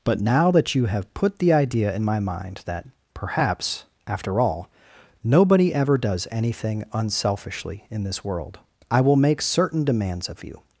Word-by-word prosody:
But 115 -2 0
now 135 - +4
that 165 -4 +4
you 130 -3 +2
have 105 -1 -4
put 200 0 -1
the 175 -2 +5
idea 120 -9 +2
in 110 - -3
my 110 0 0
mind 95 0 -6
that, 85 0 -7 0.3
perhaps, - - -2 0.2
after - - -3
all, - - 0 0.5
nobody 180 +8 +5
ever 140 -1 +3
does 100 -7 -3
anything 110 -1 -3
unselfishly 105 -1 -3
in 110 -2 -5
this 95 -1 -5
world, 90 -7 -7 0.3
I 120 +2 +4
will 140 +2 +5
make 145 +1 +3
certain 165 -3 +1
demands 100 -9 -1
of - - -14
you. - - -15
115 Hz, 165 wpm, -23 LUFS, 100-145 Hz, 0.5 s, the